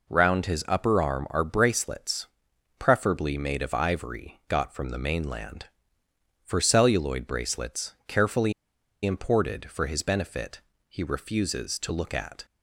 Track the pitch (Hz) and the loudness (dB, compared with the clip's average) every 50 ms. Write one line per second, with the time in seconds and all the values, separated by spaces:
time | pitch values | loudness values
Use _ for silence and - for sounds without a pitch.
0 | _ _ - 85 87 90 92 92 90 92 85 76 - - 95 90 - 113 110 95 | _ _ 4 6 6 6 6 2 0 -2 -2 -4 0 -2 -2 0 2 4 4 4
1 | 80 71 69 67 69 - - 78 82 80 - 104 113 120 113 - - - - - | 4 2 0 -2 -4 -2 0 0 0 0 2 2 2 2 2 -2 -4 -6 -8 -8
2 | _ - - - - _ _ _ _ _ _ _ _ _ _ _ - - 127 - | _ -6 -6 -6 -8 _ _ _ _ _ _ _ _ _ _ _ 4 4 4 6
3 | - 104 87 - 78 73 71 71 71 71 71 69 69 - - 60 78 85 87 80 | 4 0 0 2 0 -2 -2 -2 -2 -2 -2 -2 -2 -2 0 0 2 0 0 -2
4 | - 62 60 57 - - - _ _ _ - 73 69 - - - 69 64 60 64 | -4 -10 -12 -12 -12 -16 -20 _ _ _ 0 0 0 -2 -6 -8 -6 -6 -6 -4
5 | 65 71 80 85 80 71 60 55 53 - - 76 - - _ _ _ _ _ _ | -2 -2 -2 -2 -2 -4 -6 -8 -10 -12 -14 -16 -18 -20 _ _ _ _ _ _
6 | _ _ _ _ _ _ _ _ _ - - 87 - - - 113 120 127 110 90 | _ _ _ _ _ _ _ _ _ -2 0 2 2 6 6 6 6 6 4 4
7 | 73 69 65 65 58 - 67 60 60 - - - 60 60 _ - - - _ _ | 2 0 -4 -4 -4 -4 -4 -4 -4 -4 -4 -6 -6 -8 _ -8 -10 -10 _ _
8 | _ - - 104 104 104 - 127 113 107 104 _ _ _ _ _ _ _ _ _ | _ 0 4 4 4 4 4 0 0 0 -2 _ _ _ _ _ _ _ _ _
9 | - 98 95 - - - 117 110 95 69 - - - - - - 80 73 78 71 | -2 -2 -2 -2 0 2 2 2 2 0 -4 -8 -12 -12 -6 -4 -4 -2 -2 -4
10 | - - 98 101 87 - - - 58 - - - _ _ _ _ _ _ - - | 0 0 0 0 -2 -4 -6 -8 -8 -8 -12 -20 _ _ _ _ _ _ -8 -8
11 | 87 71 71 69 - - 110 107 101 85 - 62 - - - - - - 82 82 | -4 -4 -4 -6 -4 -4 -2 0 0 0 -2 -6 -6 -6 -8 -8 -6 -4 -4 -4
12 | 82 - - 64 - - - - - _ _ _ | -4 -4 -4 -6 -6 -6 -14 -18 -20 _ _ _